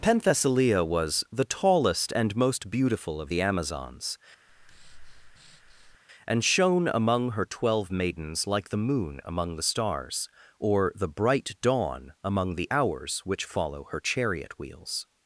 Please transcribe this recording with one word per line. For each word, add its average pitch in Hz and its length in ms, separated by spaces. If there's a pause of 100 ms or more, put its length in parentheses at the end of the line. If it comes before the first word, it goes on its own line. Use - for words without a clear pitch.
Penthesilea 131 800
was 82 480
the 117 140
tallest 165 680
and 110 220
most 127 360
beautiful 107 500
of 73 80
the 85 140
Amazons, 76 760 (2000)
and 113 180
shone 180 420
among 120 440
her 107 160
twelve 110 440
maidens 82 540
like 101 240
the - 80
moon 104 480
among 85 300
the 78 100
stars, 78 640 (300)
or 101 380
the 92 120
bright 117 540
Dawn 71 500 (120)
among 95 320
the 80 120
Hours 85 560
which 95 180
follow 71 480
her 78 80
chariot 101 580
wheels. 78 500 (180)